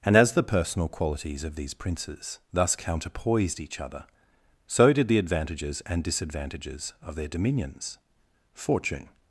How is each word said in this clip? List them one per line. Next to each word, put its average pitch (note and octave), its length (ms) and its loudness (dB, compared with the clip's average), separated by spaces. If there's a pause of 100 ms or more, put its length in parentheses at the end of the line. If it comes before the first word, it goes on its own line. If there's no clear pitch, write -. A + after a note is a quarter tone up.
And G#2 140 8
as A#2 140 8
the - 120 2
personal E2+ 440 0
qualities D2+ 560 -4
of D#2 120 -8
these D2 200 -8
princes - 640 -8 (120)
thus F2 240 2
counterpoised F#2 840 -2
each D2+ 200 -12
other, C#2 260 -10 (600)
so C3 280 6
did C3+ 140 2
the A2 120 4
advantages D#2 640 -2
and E2+ 180 -2
disadvantages C#2+ 880 -6 (100)
of D#2 120 -12
their D2+ 120 -6
dominions. F2+ 720 -4 (540)
Fortune - 580 -2 (200)